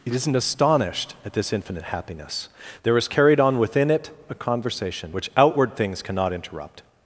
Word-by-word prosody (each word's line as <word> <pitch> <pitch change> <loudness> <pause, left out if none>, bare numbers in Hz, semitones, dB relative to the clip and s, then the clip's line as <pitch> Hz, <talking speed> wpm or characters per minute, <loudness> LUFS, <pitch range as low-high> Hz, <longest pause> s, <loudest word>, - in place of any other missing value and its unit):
It 120 0 -3
isn't 130 +2 0
astonished 125 - +1
at - - -11
this - - -2
infinite - - -6
happiness; - - -8 0.3
there 115 +1 +3
is 120 - +2
carried 150 0 +5
on 135 -2 +4
within 140 +7 +2
it 155 - 0 0.2
a 135 - -8
conversation 110 -8 -4
which 95 - -6
outward 135 -4 +5
things 100 -5 -3
cannot 95 -1 -2
interrupt. 90 -2 -11
120 Hz, 170 wpm, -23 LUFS, 95-140 Hz, 0.3 s, carried